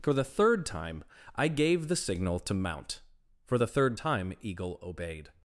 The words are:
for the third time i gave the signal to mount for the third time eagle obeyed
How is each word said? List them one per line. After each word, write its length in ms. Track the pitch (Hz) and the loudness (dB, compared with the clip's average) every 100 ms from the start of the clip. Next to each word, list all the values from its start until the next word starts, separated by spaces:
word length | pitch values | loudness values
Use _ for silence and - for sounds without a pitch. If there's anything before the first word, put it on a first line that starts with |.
for 120 | - | 4
the 100 | 135 | 2
third 420 | 135 - 214 226 | 0 4 4 4
time 380 | 156 82 82 80 - - - | 0 -6 -6 -8 -12 -20 -10
i 120 | - 156 | 0 0
gave 400 | 147 156 175 156 | 4 4 4 2
the 80 | |
signal 440 | 175 - 87 92 87 | -2 0 0 0 0
to 120 | - | 0
mount 480 | 95 92 76 - - - - _ _ | -2 0 -4 -8 -12 -14 -20 _ _
for 120 | - 123 | -2 0
the 120 | 117 | 2
third 320 | - 135 | 4 2
time 380 | 113 156 123 92 90 | 0 -2 -2 -2 -6
eagle 380 | 107 90 90 87 | -8 -6 -8 -8
obeyed 480 | 90 85 85 80 73 _ _ | -10 -8 -8 -8 -14 _ _